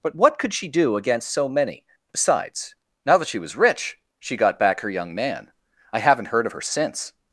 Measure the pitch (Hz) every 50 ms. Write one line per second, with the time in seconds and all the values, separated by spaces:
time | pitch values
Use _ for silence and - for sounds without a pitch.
0 | - 160 - 160 214 302 302 - - 233 - - 202 160 131 170 165 123 107 104
1 | 98 127 120 117 - - - 151 143 135 131 147 143 107 78 - _ _ _ _
2 | _ _ - - - - 147 - - - _ - - - _ _ _ _ _ _
3 | _ 135 170 185 156 - - 104 82 76 - 123 214 240 - - - - - _
4 | _ _ _ _ - - 127 104 113 98 90 - 107 98 92 - - 104 95 90
5 | 87 87 85 95 123 139 101 - 52 _ _ _ _ _ _ _ _ _ - 110
6 | 107 143 139 123 104 - 117 117 113 104 - - - - - 147 151 - - -
7 | - - _ _ _ _